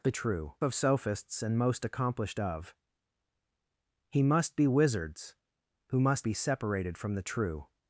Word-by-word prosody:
The 130 - +3
true 85 - -4
of 140 -5 +1
Sophists 120 -5 0
and 115 +1 0
most 120 0 +1
accomplished 115 -3 -3
of 90 -5 -5 1.4
He 140 - +3
must 150 +3 +3
be 150 -1 +5
wizards, 125 - +1 0.5
who 130 - +2
must 135 -2 +3
be 110 - -2
separated 100 - -2
from 105 -1 -4
the 95 - -4
true 85 -8 -4
115 Hz, 145 wpm, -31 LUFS, 100-135 Hz, 1.4 s, be